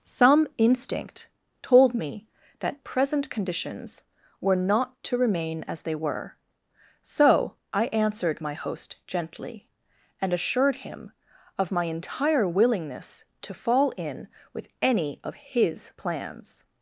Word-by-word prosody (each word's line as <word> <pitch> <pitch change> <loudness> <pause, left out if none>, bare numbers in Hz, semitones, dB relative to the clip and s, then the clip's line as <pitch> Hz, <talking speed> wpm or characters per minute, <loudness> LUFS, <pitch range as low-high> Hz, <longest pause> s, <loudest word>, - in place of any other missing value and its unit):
Some 285 +5 +6
instinct 245 +3 +3 0.3
told 255 -1 +7
me 215 +1 -6 0.3
that 280 -1 -5
present 275 +1 +1
conditions 185 -5 -3 0.4
were 195 -1 +2
not 220 +8 0
to 245 - -1
remain 165 -10 -1
as 160 - 0
they 160 -1 -3
were, 155 -1 -5 0.7
so 295 - +4 0.2
I 210 +3 +1
answered 215 -8 -1
my 150 -1 -5
host - - -6
gently 180 +5 -7 0.5
and 190 -2 -1
assured 260 +9 +1
him - - -13 0.5
of 195 -2 -2
my 175 -2 0
entire 205 - -1
willingness 185 - +1 0.2
to - - -9
fall 265 +3 +1
in - - -8 0.3
with - - -10
any 170 - 0
of - - -8
his - - +1
plans. - - -3
215 Hz, 125 wpm, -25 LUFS, 170-255 Hz, 0.7 s, told